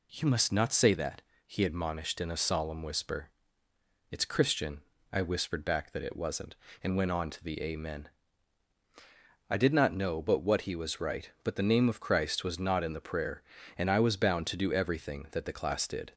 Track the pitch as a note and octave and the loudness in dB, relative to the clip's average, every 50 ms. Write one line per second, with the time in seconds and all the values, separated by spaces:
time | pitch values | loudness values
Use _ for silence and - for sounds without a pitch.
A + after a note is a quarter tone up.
0 | _ _ - - D#3+ D3+ B2 A2+ - - G2+ G2+ A2+ A#2+ - - - A2 F#2+ D#2 | _ _ -8 0 2 4 4 4 4 2 4 2 2 4 4 6 6 6 6 6
1 | D2 C#2 - - _ _ _ _ _ _ - - G2 F2 D#2 F2 E2+ D#2+ D#2 D#2+ | 0 -4 -6 -10 _ _ _ _ _ _ 0 0 0 0 2 -2 -2 -2 -4 -4
2 | E2 - - - F2 E2+ E2+ - - - F#2+ D#2+ D#2 D#2 D#2+ E2 D#2+ D2+ D2+ - | -6 -6 -4 -4 -4 -4 -2 -2 0 0 0 0 0 -2 -4 -6 -6 -4 -4 -4
3 | - - D2+ D2+ D2 - _ _ _ _ _ _ _ _ _ _ _ _ _ _ | -4 -4 -6 -6 -6 -12 _ _ _ _ _ _ _ _ _ _ _ _ _ _
4 | _ _ - - - - - - C#3+ - - - E2 D2+ D2 D2 - _ _ _ | _ _ -6 -6 -6 -2 2 2 2 2 2 -2 -4 -6 -6 -10 -14 _ _ _
5 | _ _ - G2 F#2 E2+ F#2 F2+ - - - D#2+ D2 E2+ E2 D#2 - - _ D#2 | _ _ -2 -2 0 0 -2 -2 -2 -4 -4 -4 -2 -2 -2 -2 -2 -6 _ -8
6 | D2 - - - E2+ D#2 D2 - D2 - - _ - - - - - F#2 F#2 F#2+ | -6 -6 -6 -4 -4 -4 -4 -6 -8 -12 -16 _ -20 -20 -20 -6 -4 -2 0 2
7 | F#2+ F2+ F2 F2 E2+ D#2 - - - D#2+ D#2 D#2 D2+ D#2+ D#2+ D#2 D#2 D#2 D2+ D2 | 2 2 0 0 -2 -4 -6 -8 -8 -6 -6 -4 -4 -4 -4 -4 -6 -8 -8 -10
8 | D2+ - _ _ _ _ _ _ _ _ _ _ _ _ _ _ _ _ _ - | -12 -16 _ _ _ _ _ _ _ _ _ _ _ _ _ _ _ _ _ -20
9 | - - - - _ _ _ _ _ _ A#2 G2+ B2+ C3+ D3+ D3+ C3+ G2+ - F#2+ | -20 -20 -20 -20 _ _ _ _ _ _ 0 4 4 4 6 6 4 4 2 0
10 | G2 F#2 D#2+ D#2+ D#2 - G2+ C2+ D#2+ G2 G#2+ G2+ - G2+ F2+ E2 E2 D#2 - - | 0 0 -2 -2 2 2 2 4 4 2 2 2 2 -4 -6 -4 -4 -6 -4 -4
11 | E2+ D#2 D2+ - - - _ _ _ A2+ - - G2 G#2 A2+ A#2+ B2 A#2+ G#2+ - | -4 -4 -4 -6 -10 -14 _ _ _ -6 -2 0 2 4 4 4 4 2 0 -2
12 | - - G2+ E2 D2+ D2+ - - - F#2 E2 E2+ F#2 F#2+ F#2 F2+ E2+ D#2+ D#2 D#2+ | 0 2 2 2 2 0 -4 -2 -2 -4 -4 -2 0 0 0 0 0 -2 -6 -8
13 | _ - - E2+ D2+ - - - _ _ - - - - - - F2 F#2+ F#2+ G#2+ | _ -4 -4 -4 -2 -4 -6 -10 _ _ -20 -20 -20 -16 -6 -2 2 2 4 4
14 | A#2 A#2 G#2 G2 A2 G2 F2+ E2+ E2 - - F2+ G2 F2+ C#2+ F#2 F#2 E2+ E2+ D#2 | 4 4 2 2 2 2 2 2 -2 -4 -2 -2 0 2 2 0 0 0 -2 -4
15 | - - C#2+ C#2+ C#2 - - E2 - - D#2+ - - D2+ D2 - - - - - | -4 -8 -8 -8 -10 -6 -6 -6 -6 -6 -8 -4 -4 -2 -2 -2 -4 -4 -4 -6
16 | - - _ | -8 -8 _